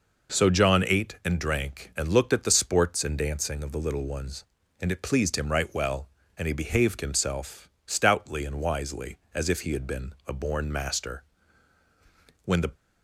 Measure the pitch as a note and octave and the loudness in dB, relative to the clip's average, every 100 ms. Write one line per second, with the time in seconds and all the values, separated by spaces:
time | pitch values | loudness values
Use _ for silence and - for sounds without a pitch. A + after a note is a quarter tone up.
0 | _ _ _ - G2 F#2 G2 F#2+ F#2 G2 | _ _ _ 4 4 8 6 6 4 0
1 | G#2+ - F#2+ E2+ D#2 D2 C#2+ - - - | 0 -6 -2 -2 0 -2 -4 -10 -12 -6
2 | D#2 A2+ A#2+ B2 - - - F2+ F2 - | 2 2 4 0 2 2 4 2 2 0
3 | D2 D2 D2+ D2+ - D2 D2 D2+ D#2 C#2+ | -4 -2 -2 -2 -6 -6 -6 -4 -2 -4
4 | C#2 C#2 C2+ C2+ _ _ _ _ F2+ F#2 | -4 -6 -8 -12 _ _ _ _ -4 -4
5 | - C3+ F#2+ - D2 D#2+ D#2 D#2+ C#2 C2+ | 0 2 2 -2 0 0 0 -2 -2 -4
6 | C#2+ _ _ - E2 D2+ D#2 A#2 A#2 - | -8 _ _ -6 -4 -4 0 2 2 0
7 | C#2+ D2 - C2+ C#2 - - _ - - | -2 -2 -2 -4 -8 -16 -20 _ -8 2
8 | G#2+ G#2 - D2+ C#2 C#2+ E2 D2 C2+ B1+ | 4 4 0 -6 -4 -2 -2 -2 -4 -8
9 | B1+ - _ - D#2+ F2 E2 C#2+ C2 C2 | -12 -14 _ -4 0 0 0 -4 -4 -6
10 | C2 - - C2+ D2 D2+ D2+ D2 C2+ - | -8 -12 -10 -6 -2 -2 -2 -4 -4 -6
11 | C2 B1+ _ _ _ _ _ _ _ _ | -6 -12 _ _ _ _ _ _ _ _
12 | _ _ _ _ - F2 D#2 - _ _ | _ _ _ _ 0 0 0 -6 _ _